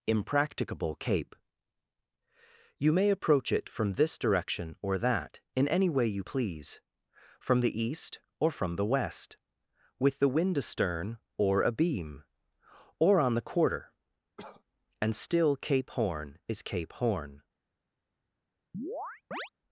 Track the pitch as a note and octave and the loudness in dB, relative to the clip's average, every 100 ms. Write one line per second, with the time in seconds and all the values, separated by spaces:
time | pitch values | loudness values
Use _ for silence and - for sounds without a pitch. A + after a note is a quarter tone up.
0 | - G#2+ G2+ C#3+ D3+ - A#2 F2+ E2 D2+ | 0 0 2 0 0 -2 -6 -2 -4 -4
1 | - F#2 - - _ _ _ _ _ _ | 0 -2 -2 -16 _ _ _ _ _ _
2 | _ _ _ _ _ - _ _ D3 E3+ | _ _ _ _ _ -20 _ _ 2 4
3 | G#3 G3 - C#3+ - G#2 - - G#2 F#2+ | 2 2 4 2 4 -2 -2 -2 -2 2
4 | D#3 - A#2 F#2+ - - E2 - G2 F#2+ | 0 2 2 0 0 -6 -6 -6 -4 0
5 | A#2+ G#2 D2 - _ - C#3 F3+ F#3+ C3+ | 0 -2 -6 -18 _ 0 2 2 2 2
6 | A#2+ G2+ - C3+ A2 D#2 D2+ - _ _ | 0 -2 -4 -2 -2 -4 -10 -14 _ _
7 | _ _ - _ - B2 A#2+ G#2+ A2+ D#3 | _ _ -20 _ 0 2 2 0 -4 -2
8 | - - _ _ D#3+ - F2 F2 G#2 C3+ | -4 -6 _ _ -2 0 -4 -2 0 0
9 | F#2 - - - _ _ _ _ _ _ | -2 -6 -10 -16 _ _ _ _ _ _
10 | C3+ - C#3+ C3+ F#3 D#3 - - F#2+ E2+ | 0 2 2 2 0 0 -2 0 -2 0
11 | F#2+ A#2 _ - G2 G2 - A2+ F3 A#2 | -6 -8 _ -2 2 4 2 2 0 0
12 | D#2 C#2+ - _ _ _ _ - - _ | -6 -12 -18 _ _ _ _ -20 -20 _
13 | E3+ F#3+ C3 A#2 - F3 D3 D#2 - _ | 4 6 4 2 0 2 2 2 -8 _
14 | _ _ _ - - - _ _ _ _ | _ _ _ -18 -18 -20 _ _ _ _
15 | G#2+ A2 - E3+ D#3+ C#3 - C#3 C3 - | -2 -2 0 2 2 2 0 0 0 -2
16 | G#2 D#2 D2 D2 - A2 - F#2+ D#2+ - | 0 -2 -8 -12 -6 -6 -4 -4 -4 -2
17 | B2 F#2 C#2+ C#2 _ _ _ _ _ _ | 0 0 -4 -14 _ _ _ _ _ _
18 | _ _ _ _ _ _ _ G3 D4+ C5+ | _ _ _ _ _ _ _ -8 -8 -6
19 | - - _ D4 - _ _ | -8 -12 _ -14 -14 _ _